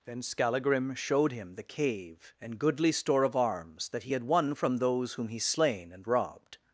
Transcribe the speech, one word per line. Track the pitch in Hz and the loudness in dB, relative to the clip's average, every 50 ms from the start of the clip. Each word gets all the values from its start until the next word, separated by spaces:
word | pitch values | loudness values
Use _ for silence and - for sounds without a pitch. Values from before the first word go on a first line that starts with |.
| _ | _
Then | - 120 123 | -10 -10 -8
Skallagrim | 120 - - - 127 117 117 135 127 139 139 131 131 135 131 | -8 -6 -2 0 0 2 2 2 2 2 2 2 2 -2 -4
showed | - - - 143 139 151 151 | -6 -2 2 4 4 4 2
him | 127 113 98 90 90 | 0 -4 -10 -10 -12
the | 104 104 | -14 -14
cave | - - - 147 135 113 98 90 82 82 _ - - _ _ | -12 -4 0 0 0 0 -2 -8 -12 -16 _ -20 -20 _ _
and | 117 117 113 | -12 -10 -6
goodly | 104 139 156 143 135 160 165 | 0 0 0 2 4 2 2
store | 151 - - 160 139 135 135 | 2 2 0 2 4 4 4
of | 131 120 | 4 4
arms | 131 123 113 98 87 82 82 78 82 - - | 2 2 2 0 -4 -8 -12 -12 -12 -10 -6
that | - 120 98 | -6 -8 -4
he | 127 | -2
had | 135 127 117 | -4 -2 0
won | 123 160 175 156 143 147 | 2 2 2 4 2 0
from | - - 135 127 117 | 0 0 0 2 2
those | 127 127 123 127 127 117 - | 2 2 2 2 -2 -4 -4
whom | - 120 107 | -6 -6 -6
he | 113 113 | -4 -4
slain | - - - 160 160 143 110 95 85 85 | -4 -2 2 2 2 2 2 -2 -8 -14
and | 90 95 95 113 | -16 -12 -2 2
robbed. | 123 123 101 80 - - _ _ - _ _ _ | 2 2 2 0 -6 -16 _ _ -20 _ _ _